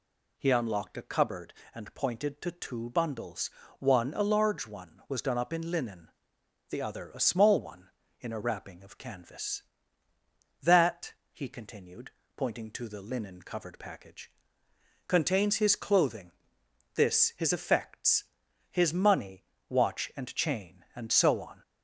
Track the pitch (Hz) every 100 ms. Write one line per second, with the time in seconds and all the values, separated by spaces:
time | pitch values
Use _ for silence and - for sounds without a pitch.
0 | _ _ _ _ 139 120 117 104 104 -
1 | - - 127 90 85 - - 117 104 -
2 | 131 113 147 - 180 170 - 120 117 143
3 | 165 117 95 82 - - - - 135 127
4 | 120 190 208 208 214 175 110 101 90 -
5 | - 127 139 123 123 165 165 170 120 90
6 | 82 _ _ _ _ _ _ 143 117 101
7 | 85 - - 180 214 175 80 82 92 _
8 | _ _ 117 110 117 101 - 90 95 -
9 | 127 92 87 - - - _ _ _ _
10 | _ _ _ _ _ _ 147 175 170 -
11 | - - _ - 135 - 104 104 90 92
12 | 131 _ _ - 127 113 110 - 117 101
13 | 101 127 101 90 - 110 90 - - 82
14 | 92 - - _ _ _ _ _ _ _
15 | - 180 151 190 208 - 208 - - 202
16 | 139 104 90 _ _ _ _ _ _ -
17 | 131 - - - 160 170 - 165 - -
18 | - - - _ _ _ _ - 165 170
19 | 202 175 98 95 _ _ _ 127 107 -
20 | - - 127 - 165 120 90 - _ -
21 | 113 - 160 113 87 98 _ _